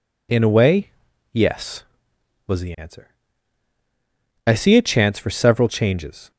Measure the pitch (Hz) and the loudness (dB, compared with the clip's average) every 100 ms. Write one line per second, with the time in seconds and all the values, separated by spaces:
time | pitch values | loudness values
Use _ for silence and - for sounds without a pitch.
0 | _ _ _ 117 113 110 127 196 - _ | _ _ _ 0 2 4 4 2 -4 _
1 | _ _ _ 117 101 - - - _ _ | _ _ _ -2 -2 -2 -14 -16 _ _
2 | _ _ _ _ - 92 90 80 80 - | _ _ _ _ -8 -6 -6 -14 -18 -20
3 | _ _ _ _ _ _ _ _ _ _ | _ _ _ _ _ _ _ _ _ _
4 | _ _ _ _ - 110 196 233 - 123 | _ _ _ _ -2 0 4 4 4 0
5 | 104 - - - 120 113 120 - 107 90 | 0 -2 -8 0 2 2 0 0 -4 -4
6 | 71 - - | -8 -18 -20